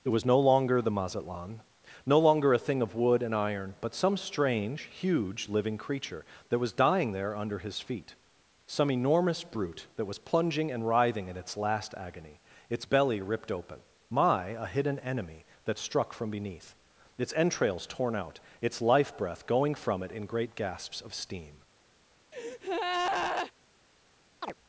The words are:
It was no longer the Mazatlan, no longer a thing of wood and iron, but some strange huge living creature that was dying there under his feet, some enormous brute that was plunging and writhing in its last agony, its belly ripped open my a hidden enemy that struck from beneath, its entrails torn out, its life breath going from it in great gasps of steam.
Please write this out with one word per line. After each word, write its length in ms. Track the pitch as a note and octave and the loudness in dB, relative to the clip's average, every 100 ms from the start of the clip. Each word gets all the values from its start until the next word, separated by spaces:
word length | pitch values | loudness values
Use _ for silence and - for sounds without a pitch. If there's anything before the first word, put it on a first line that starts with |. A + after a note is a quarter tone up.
It 60 | C3 | 2
was 160 | A2+ | 2
no 140 | B2 C3 | 4 6
longer 420 | C3+ C3 C3 B2+ | 8 6 4 2
the 100 | A2+ | 2
Mazatlan, 680 | G2+ F#2 G#2 E2+ F2 F2 A2 - _ - - - | 0 -2 -6 -8 -8 -10 -12 -18 _ -20 -10 4
no 100 | D3 | 8
longer 380 | D#3+ D#3 C#3+ | 8 6 6
a 100 | A#2+ | 4
thing 160 | - C3+ | 4 0
of 140 | A2+ | 0
wood 260 | A2+ B2 A#2+ | 2 4 4
and 140 | A#2+ | 4
iron, 400 | A2 G#2 G2+ G2 F#2+ | 0 0 -2 -6 -6
but 120 | A2+ | -6
some 240 | - F#3 G3 | 0 2 2
strange 720 | - - C#3 A#2 G#2 D3 - | -4 0 2 2 -2 -6 -12
huge 580 | - F#3 D#3+ F#2+ G2 - | -4 0 2 0 -6 0
living 300 | G#2 G#2 G#2+ | 0 0 -4
creature 480 | - C#3 - E2 - - _ | -4 -6 -6 -12 -14 -20 _
that 80 | A#2+ | 0
was 160 | A#2+ | 0
dying 380 | - C3 F#3+ B2+ | 4 4 4 0
there 260 | F#2+ G2+ G#2+ | -2 -4 -4
under 220 | G#2+ G2+ | -4 -4
his 200 | G2+ - | -6 -8
feet, 360 | - A2+ - - _ _ _ _ | -6 -8 -8 -20 _ _ _ _
some 240 | - - C#3+ | -8 0 2
enormous 540 | B2+ C3 E3 F3+ D#3+ | 2 4 4 2 -2
brute 420 | - A2 F2+ E2 - - | -6 -4 -4 -6 -14 -6
that 100 | G2+ | -6
was 100 | G#2 | -6
plunging 540 | - E3 E3+ D3 D#3 | 0 2 2 0 -2
and 160 | B2 A2+ | -2 2
writhing 400 | A#2 A#2+ A2 F2+ | 4 4 2 -6
in 100 | F2+ | -10
its 180 | F2 | -8
last 380 | G#2 G#2 G#2+ - | -4 0 0 -4
agony, 460 | - F2+ E2+ D#2 - _ - _ | -10 -12 -12 -16 -20 _ -20 _
its 180 | A#2 | -6
belly 380 | - C3+ C#3 G#2+ | 2 2 4 0
ripped 300 | F#2+ A2+ - | -2 -4 -4
open 280 | F#2 - C2 _ _ _ | -6 -8 -18 _ _ _
my 480 | B2+ F3 A2 F2+ A2+ | 2 4 2 -2 -8
a 100 | A2 | -4
hidden 340 | A2+ C#3+ C#3 | -2 -2 -4
enemy 420 | B2+ C3 F2 D#2+ _ _ | -4 -4 -6 -12 _ _
that 120 | - G#2+ | -6 -6
struck 360 | - D3 A2+ | -2 -2 -2
from 180 | - A2 | -4 -6
beneath, 440 | G#2 G2+ E2 - - _ _ - - | -4 -8 -10 -18 -20 _ _ -20 -8
its 160 | B2 | -4
entrails 520 | D#3 E3+ - A#2+ F2 | 0 0 2 0 0
torn 300 | - - B2+ | -8 -2 -2
out, 240 | A2 E2 - - - | -2 -6 -12 -20 -6
its 200 | A#2+ - | -6 0
life 360 | A#2 C3+ C#3 - | 4 4 4 -2
breath 280 | F#2 E2 - | -6 -6 0
going 280 | A#2+ D3 | 0 0
from 260 | D3 - F#2+ | -2 -4 -4
it 120 | F#2 | -4
in 120 | A2 | -10
great 300 | G2+ A2+ A#2 | -6 -4 -4
gasps 460 | - G2+ F2+ - - | -4 -6 -6 -12 -14
of 120 | - | -12
steam. 480 | - - F#2 D#2 C#2+ _ _ _ _ _ _ _ C#5 A#4 B4 F#4+ F4 F4+ F4+ F4+ F#4 F4 - - _ _ _ _ _ _ _ _ _ - - | -12 -10 -12 -12 -20 _ _ _ _ _ _ _ -14 -12 -12 -6 -4 -2 -2 -2 -2 -2 -4 -6 _ _ _ _ _ _ _ _ _ -12 -10